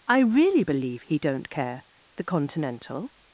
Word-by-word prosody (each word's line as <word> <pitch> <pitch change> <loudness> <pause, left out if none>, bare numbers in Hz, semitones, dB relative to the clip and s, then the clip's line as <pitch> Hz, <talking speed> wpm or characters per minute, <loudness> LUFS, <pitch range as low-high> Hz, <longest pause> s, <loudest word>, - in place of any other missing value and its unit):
I 245 +2 +6
really 295 - +5
believe 130 -5 -3
he 155 +5 -2
don't 140 -4 -3
care 130 -2 -6 0.3
the - - -6
continental. 150 - -5
150 Hz, 145 wpm, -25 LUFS, -, 0.3 s, I